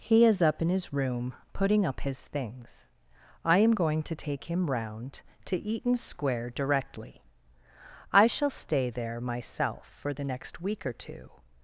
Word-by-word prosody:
"He 225 +1 +7
is 215 -5 +5
up 155 0 +4
in 165 - +2
his 185 -1 -1
room 125 -3 -2 0.2
putting 200 +1 +3
up 135 - -3
his 135 -1 -4
things. 125 -3 -8 0.6
I 165 +3 +6
am 225 +2 +7
going 160 -6 +1
to 165 - -3
take 145 -3 -5
him 170 -2 -1
round 115 +1 -4 0.2
to 185 - -1
Eaton 225 +5 0
Square 120 - -3
directly. 135 - -2 0.9
I 200 +3 +9
shall 285 +5 +2
stay 135 - -1
there 120 -1 -5
myself 120 0 -3
for 145 0 -3
the 140 +1 -6
next 130 +4 -6
week 200 -1 -4
or 125 - -2
two. 65 - -11
145 Hz, 165 wpm, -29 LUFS, 125-190 Hz, 0.9 s, I